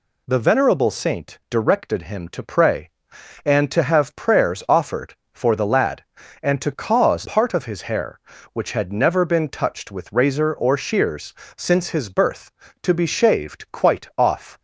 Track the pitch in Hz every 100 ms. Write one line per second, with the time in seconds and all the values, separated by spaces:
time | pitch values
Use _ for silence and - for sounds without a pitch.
0 | _ _ - 127 120 233 277 156 117 -
1 | 170 101 - - _ 117 113 196 - 101
2 | 80 101 85 - - - 156 76 78 _
3 | _ - - - 147 143 147 170 135 160
4 | 139 - - 208 95 95 - 160 156 82
5 | 64 - _ - 120 107 104 131 98 67
6 | _ _ - - 143 139 151 - - 233
7 | 165 85 - - 240 165 123 98 - 107
8 | 64 - _ - - 120 107 120 92 101
9 | 143 180 175 170 151 - - - - 95
10 | - 107 139 135 156 151 123 139 - 214
11 | 104 76 - - - - - 180 175 160
12 | 107 135 190 - - _ - _ - 165
13 | 165 - 226 113 76 - - - 175 104
14 | - - 120 - - -